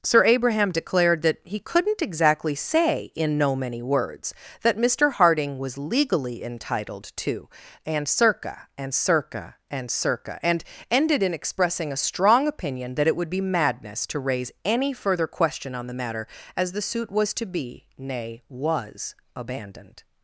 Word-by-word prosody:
Sir 230 - +7
Abraham 230 -4 +4
declared 170 0 +3
that 160 -2 +3
he 210 +4 -6
couldn't 395 - +1
exactly 155 -3 +2
say 320 - +1
in 155 -2 0
no 140 -2 +3
many 125 -3 -4
words 140 +3 -2 0.3
that 230 -2 +3
Mister 250 +5 +4
Harding 160 - +4
was 135 0 -6
legally 145 - 0
entitled 120 -1 -6
to, - - -4 0.4
and 150 -2 -2
circa, 225 +3 +2
and 135 -1 -6
circa, 160 0 +1
and 130 -4 -4
circa, - - -2
and 170 -1 +1 0.3
ended 285 +2 +4
in 185 -3 +2
expressing 170 -2 -1
a 135 - -5
strong 225 - +4
opinion 130 - -5
that 150 +1 +2
it - - +4
would 175 -2 -3
be 190 +1 -2
madness 150 - 0
to 150 - -4
raise 125 -2 -2
any 255 +8 +1
further 185 -9 0
question 140 -6 -2
on 125 0 -7
the 125 +1 -7
matter, 115 -2 -4 0.3
as 185 -1 0
the 210 +2 -4
suit 230 0 -3
was 210 0 +1
to 230 - -3
be, 145 - -7
nay, 120 -3 -7
was, 135 -4 -4 0.2
abandoned. 120 -5 -10
160 Hz, 160 wpm, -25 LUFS, 135-210 Hz, 0.4 s, Sir